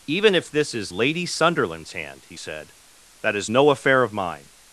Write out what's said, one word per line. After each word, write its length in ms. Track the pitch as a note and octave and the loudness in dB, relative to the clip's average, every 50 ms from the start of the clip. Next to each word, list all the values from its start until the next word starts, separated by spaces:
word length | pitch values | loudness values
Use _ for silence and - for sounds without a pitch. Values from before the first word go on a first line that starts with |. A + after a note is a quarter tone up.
| _ | _
"Even 260 | - D3+ G3 G#3 G#3+ F#3 | -2 -2 2 4 4 4
if 160 | E3 - - | 4 0 0
this 240 | - D3+ D3 - - | -2 -2 -2 0 -4
is 180 | A#2 G2 E2+ | -6 -8 -6
Lady 360 | F2 F#2 A#2 C#3+ D#3+ F3 F3 | -2 -2 0 0 0 -2 -6
Sunderland's 640 | - - - D#3+ E3+ F3 D#3 A#2+ F2 E2 D#2+ D#2 - | -6 -2 2 2 2 2 2 -2 -2 -4 -10 -12 -12
hand," 320 | - F#2 D2+ C#2+ C#2 C2+ - - | -12 -12 -12 -12 -14 -18 -20 -18
he 80 | F2 | -18
said, 400 | E2 - F2 D#2+ D2+ D2+ - - - - - - _ _ _ _ - | -14 -12 -10 -10 -12 -12 -16 -20 -20 -20 -20 -20 _ _ _ _ -4
"that 120 | - A2 G#2 | -2 -2 0
is 160 | G2+ F#2 G#2 | 0 -2 2
no 220 | A2 C3 C#3+ D3 | 4 6 6 6
affair 320 | C#3 - - C#3+ C3+ C3 | 4 4 2 4 4 4
of 100 | B2 A2 | 4 2
mine. 380 | G2+ G#2 F#2 E2+ D#2 C#2+ C#2 - - - - - | 0 -4 -4 -4 -6 -10 -16 -20 -20 -20 -20 -20